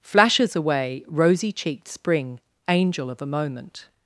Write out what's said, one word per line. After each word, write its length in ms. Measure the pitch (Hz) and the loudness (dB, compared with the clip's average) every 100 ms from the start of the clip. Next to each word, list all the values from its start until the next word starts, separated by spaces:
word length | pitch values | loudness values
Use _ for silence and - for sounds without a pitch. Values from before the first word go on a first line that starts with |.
Flashes 540 | - 202 226 - 233 | 2 4 4 4 0
away, 480 | 175 151 139 131 131 - | 0 -2 -2 -2 -8 -6
Rosy 440 | 156 165 180 214 | 2 4 4 -2
cheeked 360 | - 165 135 - | -6 -8 -8 -14
Spring, 520 | - - 160 127 123 _ _ - | -8 -2 -2 -2 -12 _ _ 0
Angel 420 | 175 185 170 127 | 2 2 -2 -8
of 120 | 123 | -8
a 60 | 139 | -6
moment. 640 | 147 147 123 127 - - _ | -4 -4 -8 -14 -20 -20 _